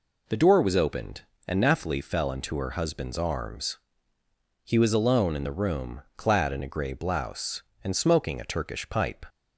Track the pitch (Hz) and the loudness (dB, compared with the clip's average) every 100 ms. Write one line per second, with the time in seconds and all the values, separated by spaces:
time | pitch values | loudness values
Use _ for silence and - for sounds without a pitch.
0 | _ _ _ 110 170 196 104 92 78 65 | _ _ _ 4 6 8 6 4 2 -2
1 | 50 - _ _ - 92 127 160 80 69 | -8 -14 _ _ -2 2 4 2 0 -4
2 | - 87 69 65 - 73 65 - 82 76 | -2 -2 -2 -4 -4 -4 -4 -4 -6 -6
3 | 64 62 85 67 53 55 - - _ _ | -8 -4 -2 -4 -6 -8 -10 -10 _ _
4 | _ _ _ _ _ _ - 117 113 110 | _ _ _ _ _ _ 0 2 4 4
5 | 117 127 92 73 71 73 101 73 64 65 | 4 4 2 0 -4 -2 -2 -2 -4 -10
6 | - - 110 101 73 69 69 78 67 65 | -14 -4 2 2 2 -2 -4 -4 -4 -4
7 | 87 82 58 - - - _ _ 98 95 | -2 -2 -4 -8 -8 -10 _ _ -4 0
8 | 165 165 - 65 - 85 - - - 113 | 4 4 2 -8 -4 -4 -4 -8 -4 -2
9 | 92 - - _ _ | -2 -4 -18 _ _